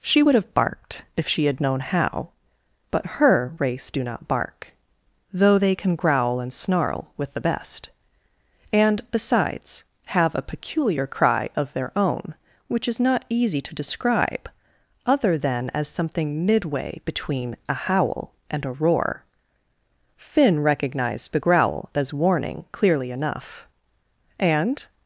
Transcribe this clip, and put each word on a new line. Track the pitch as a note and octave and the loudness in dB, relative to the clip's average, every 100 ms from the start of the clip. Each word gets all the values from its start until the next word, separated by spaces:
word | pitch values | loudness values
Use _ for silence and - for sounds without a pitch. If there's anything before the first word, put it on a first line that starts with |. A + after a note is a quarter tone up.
She | - D4 | 2 4
would | D4 | 6
have | B3+ - | 4 2
barked | - A#2+ - _ - - - | -2 -2 -4 _ -14 -8 -6
if | D3+ | -2
she | - | 0
had | D3 C#3+ | 0 0
known | C#3 C3 | -2 -2
how, | C3+ F3+ C3+ - - _ _ _ _ _ _ | -2 -2 -2 -4 -10 _ _ _ _ _ _
but | - - | -4 -4
her | - C#4+ D3+ B2+ D#3+ | 4 6 6 0 -2
race | C3+ B2+ - | -2 -2 -6
do | C#3 | -4
not | B2 A#2 - | -4 -8 -4
bark, | C3 - _ - _ _ _ _ _ _ | -2 -2 _ -20 _ _ _ _ _ _
though | F#3 G3+ G3+ | 2 4 4
they | G3 | 2
can | F#3+ F#3+ E3+ | 0 0 2
growl | E3 C#3 A#2+ B2 | 2 2 2 -2
and | B2 | -4
snarl | - - F3+ A#2 - - - | -6 0 0 0 -4 -8 -8
with | C#3+ | -6
the | - | -2
best, | E3 - - - - _ _ _ _ _ _ _ _ | -2 -2 -6 -12 -12 _ _ _ _ _ _ _ _
and, | G#3+ G#3+ G#3 - | 2 2 0 -2
besides, | A3 - A3+ - - - - _ _ | -4 0 0 0 -4 -12 -16 _ _
have | - F#3 E3 | -4 0 2
a | D3+ | 0
peculiar | - - - D#4+ C4 D3 | -6 -12 -6 -2 0 0
cry | C3+ - C3+ A2+ A2 - | -4 2 2 2 -2 -4
of | C3+ | -4
their | C3 C3 G3 | -4 -4 0
own | F#3+ B2+ - - _ _ _ | 0 0 -8 -16 _ _ _
which | A#3+ - | -4 -2
is | A3+ | 0
not | B3+ B3+ - | 0 0 -2
easy | A#3 A#3+ D3 | 0 0 0
to | - | -4
describe | D#3 D3 - A#3+ A3+ - - - _ _ _ _ _ - | -8 -6 -2 0 2 0 -4 -12 _ _ _ _ _ 0
other | C#4 G#3 D#3+ | 2 2 2
than | C#3+ B2 B2+ | 0 0 -2
as | D3+ D3 | -4 -4
something | - E3 - D3+ D3+ | -2 -2 -2 -2 0
midway | F3+ A3 E3 C#3+ C#2+ - | 2 2 0 -4 -6 -6
between | - - - C3+ B2 - - | -8 -6 -4 -4 -4 -8 -6
a | |
howl | C3+ - F#3+ C3+ - - _ _ | -6 0 2 2 -2 -8 _ _
and | D3 | -6
a | C3+ | -6
roar. | C3 D#3 C#3+ - - _ _ _ _ _ _ _ _ _ _ | 0 2 2 0 -6 _ _ _ _ _ _ _ _ _ _
Finn | - D#4 C4 D3+ | -2 4 6 6
recognized | D3 D3 C3+ C3+ A#2+ G#2+ - | 2 0 -2 -2 -4 -4 -2
the | D#3 | 0
growl | E3+ F3 A#2 D2+ - | 2 4 4 0 -4
as | C#3+ C#3 | -4 -2
warning | C#3+ F3 E3+ - - - | 0 2 2 -2 -8 -14
clearly | - G3 D3+ B2 | 0 2 2 -2
enough, | B2 D3+ - - - - _ _ _ _ _ _ - | -4 -4 -6 -12 -20 -20 _ _ _ _ _ _ -2
and | F3+ D3+ F#3+ C#4+ - _ | 0 2 0 -2 -8 _